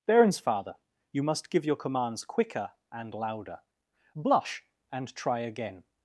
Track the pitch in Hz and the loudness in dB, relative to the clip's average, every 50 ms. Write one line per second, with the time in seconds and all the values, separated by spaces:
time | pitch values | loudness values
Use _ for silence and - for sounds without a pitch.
0 | _ - 220 233 233 202 170 - - 127 110 101 95 95 - _ _ _ _ _ | _ 6 8 8 8 8 6 2 0 0 0 0 -2 -8 -12 _ _ _ _ _
1 | _ _ - 139 143 151 156 - - - - 170 147 151 143 143 - 135 135 127 | _ _ -4 -2 0 0 -2 -2 -4 0 0 0 2 2 0 0 -2 -4 -2 -2
2 | 123 117 113 107 - - - - 226 226 - 117 101 - _ _ _ _ - 117 | -2 -2 -4 -8 -12 -4 0 0 0 0 -2 -8 -8 -8 _ _ _ _ -14 -12
3 | 113 110 104 107 110 110 110 110 98 92 85 - _ _ _ _ _ _ _ _ | -12 -10 -8 -6 -6 -6 -6 -8 -10 -14 -14 -16 _ _ _ _ _ _ _ _
4 | _ _ _ 151 151 262 269 180 - - - - _ _ _ _ _ _ 139 131 | _ _ _ -6 2 2 2 2 2 -2 -12 -12 _ _ _ _ _ _ -8 -8
5 | 131 117 - - - 143 120 117 117 117 107 123 113 101 95 92 - _ _ _ | -8 -8 -12 -6 -2 -2 -2 -2 -2 -6 -6 -8 -8 -8 -10 -14 -20 _ _ _